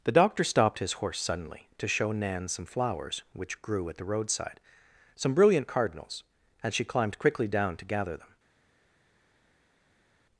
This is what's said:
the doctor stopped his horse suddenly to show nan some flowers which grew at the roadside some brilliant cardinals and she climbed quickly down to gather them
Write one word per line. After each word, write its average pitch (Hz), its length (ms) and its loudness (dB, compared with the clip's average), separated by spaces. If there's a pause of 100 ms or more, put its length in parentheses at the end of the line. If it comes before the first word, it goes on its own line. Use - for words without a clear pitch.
the - 80 0
doctor 180 320 4
stopped 113 360 4
his 95 140 -4
horse - 260 -6
suddenly 85 580 -6
to 110 100 -4
show 107 240 0
nan 98 360 -4
some 90 180 -6
flowers 98 580 -4 (120)
which - 280 -8
grew 95 280 -2
at - 80 -12
the 92 80 -10
roadside 107 540 -4 (540)
some 135 200 0
brilliant 180 340 6
cardinals 95 560 -4 (400)
and 110 100 -2
she 117 120 -2
climbed 110 320 0
quickly 127 300 2
down 101 280 0
to 92 100 -16
gather 98 300 -4
them - 180 -20 (2000)